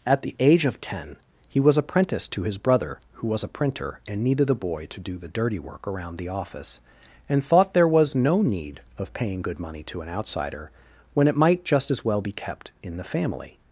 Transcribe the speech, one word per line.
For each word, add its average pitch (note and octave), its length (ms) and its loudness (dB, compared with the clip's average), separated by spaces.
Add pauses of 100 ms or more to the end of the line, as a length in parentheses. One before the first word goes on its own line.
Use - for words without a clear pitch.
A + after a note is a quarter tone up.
At C3+ 200 2
the - 160 -6
age D3+ 260 6
of B2 140 0
ten, D#2+ 380 -8 (320)
he - 100 2
was C#3 180 6
apprenticed D3+ 540 0
to G2 120 -4
his G2 140 -2
brother, - 440 0 (120)
who - 140 -6
was A2 160 0
a F2 60 -6
printer, C3 580 -4
and G#2 160 -4
needed C3+ 260 2
a C3 60 2
boy E2 300 -6
to - 140 -12
do F2+ 180 -8
the F2 100 -12
dirty A2+ 320 -2
work C#2 280 -12
around F2+ 300 -6
the F2 120 -6
office, F#2 500 -6 (480)
and C#3 160 2
thought F#3 300 4
there F3 140 6
was D#3+ 280 4
no C#3 260 2
need E2+ 400 -2 (160)
of - 160 -6
paying F#2+ 280 -4
good F2+ 180 -6
money D#2+ 240 -10
to - 160 -10
an D#2+ 80 -8
outsider, D2+ 640 -6 (420)
when C#3+ 140 4
it D3 80 2
might E3+ 300 4
just C#3+ 260 2
as B2+ 160 0
well G#2 160 0
be G2 100 -4
kept - 380 -10 (140)
in F2 140 -8
the F#2 60 -8
family. G#2 540 -6 (140)